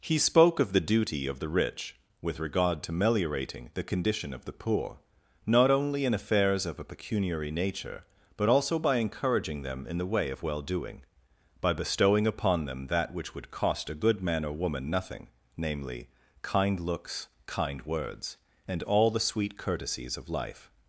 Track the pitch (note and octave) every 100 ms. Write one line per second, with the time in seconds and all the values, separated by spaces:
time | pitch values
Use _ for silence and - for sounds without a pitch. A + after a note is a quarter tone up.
0 | - D#3 - E3 E3+ E3 A2 F#2 D#2+ A2+
1 | A2 D2 C2+ C2+ D#2 F2 C2 - - -
2 | _ _ E2 D2+ D#2 F#2 F2+ E2 - E2+
3 | G#2+ A#2 D#2+ C#2+ C2 - A#1+ - F2 F#2
4 | F#2+ - D2 C2 - - A2+ G2+ G#1+ -
5 | _ _ _ _ - A#2+ C3 C#3 C#3+ C#3+
6 | C3+ G#2 - G#2 G2 G2 F2+ D#2 D#2 -
7 | - G#2+ F#2+ D#2+ D2+ D#2+ F#2+ - - G1+
8 | - _ _ - G#2+ C3+ - E3 D#3 B2+
9 | G#2+ - C3 A#2 - D2 C2+ C2 C2 F2
10 | F#2 G#2+ D2 C2 D#2+ D2+ C#2+ F2+ A1+ A1
11 | - _ _ _ _ _ F2+ D#2+ D#2+ -
12 | G2+ G#2 G#2+ G#2 G2+ F2 C#2+ C2 C2+ E2+
13 | E2 F2 D#2 D2 D2 - F#2+ D#2+ - D#2
14 | G#2+ G#2 F2+ E2 D2+ D2+ F2 C#2 C#2 F#2
15 | - B1 - _ _ - D#2+ D2 C2+ A#1+
16 | A#1 _ _ _ - G2 G2 F#2+ E2+ E2
17 | - - - _ - - D2+ C#2 C2+ D#2+
18 | B1 G#1 - - _ _ - F2+ - G#2
19 | A2+ A2 - A2 G2+ - - E2 C#2+ -
20 | B1 - C2 D#2 A1+ - - _